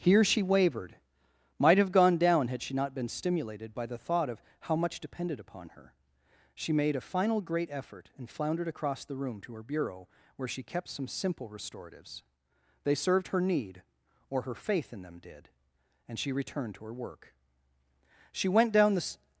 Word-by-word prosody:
Here 200 +5 +8
she 215 +1 +4
wavered; 185 - +2 0.6
might 175 - +8
have 200 -2 +5
gone 180 -2 +7
down, 170 -5 +5
had 125 0 -5
she - - -6
not 135 0 -2
been 125 -3 -3
stimulated 110 - -4
by 120 - -4
the 120 0 -8
thought 165 +2 0
of 115 - -11 0.2
how 160 - 0
much 170 +1 -1
depended 175 -7 -6
upon 105 - -15
her; - - -23 0.6
she 160 - -2
made 150 -1 +2
a 130 - -5
final 215 +4 +1
great 170 -3 -3
effort, 140 -2 -10
and 125 -3 -11
floundered 160 +6 -3
across 145 -4 -4
the 140 - -8
room 130 -6 -6
to 120 - -13
her 110 - -11
bureau, 110 -8 -4 0.3
where 130 - -5
she 130 +1 -5
kept 175 +7 -6
some 135 -2 -6
simple 180 - -4
restoratives. 105 0 -12 0.6
They 145 0 +3
served 185 +6 +2
her 185 - 0
need, 120 - -1 0.5
or 135 -1 0
her 125 -1 -7
faith 190 -8 -2
in 105 -6 -11
them 85 -1 -16
did; - - -18 0.6
and 115 - -9
she 140 - -2
returned 135 -4 -4
to 110 - -15
her 110 - -9
work. 120 - -11 1.0
She 190 - 0
went 225 +3 +5
down 210 -1 +7
the 175 - -3
145 Hz, 190 wpm, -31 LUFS, 120-180 Hz, 1.0 s, Here